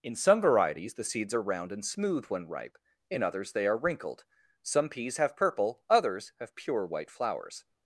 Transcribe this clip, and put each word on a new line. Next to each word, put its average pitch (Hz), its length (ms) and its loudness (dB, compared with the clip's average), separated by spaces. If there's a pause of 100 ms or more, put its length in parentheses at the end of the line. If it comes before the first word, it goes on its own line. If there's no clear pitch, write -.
In 117 120 -8
some 208 260 6
varieties 98 540 4
the 113 80 -8
seeds 107 300 -4
are 117 80 0
round 92 300 -2
and 101 140 -10
smooth 196 400 -2
when 90 220 -6
ripe; 67 300 -10 (320)
in 127 120 -2
others 95 300 -2
they 101 160 0
are 107 100 4
wrinkled. 139 480 -4 (380)
Some 147 260 2
peas 123 280 -8
have 147 200 0
purple, 120 520 0
others 127 500 2
have - 160 -12
pure 113 300 -2
white 78 260 -6
flowers. 78 540 -6 (200)